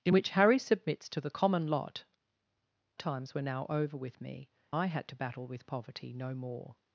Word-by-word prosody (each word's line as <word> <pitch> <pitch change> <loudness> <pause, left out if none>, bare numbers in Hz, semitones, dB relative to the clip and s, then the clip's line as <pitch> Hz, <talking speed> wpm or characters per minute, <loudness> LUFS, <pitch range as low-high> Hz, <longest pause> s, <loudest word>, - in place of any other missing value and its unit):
In 180 +1 +6
which 190 0 +6
Harry 205 +7 +8
submits 220 - 0
to - - -4
the 145 -1 -5
Common 180 -3 +3
Lot 150 -2 -2 0.9
Times 130 -1 -5
were 145 - -2
now 135 -1 -3
over 150 -1 -1
with 130 -2 -10
me, 135 0 -12 0.2
I 170 +5 +1
had 160 -5 -3
to 145 - -12
battle 125 -1 -6
with 125 0 -11
poverty 125 -3 -9
no 130 +1 -6
more. 125 -2 -9
140 Hz, 190 wpm, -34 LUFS, 130-160 Hz, 0.9 s, Harry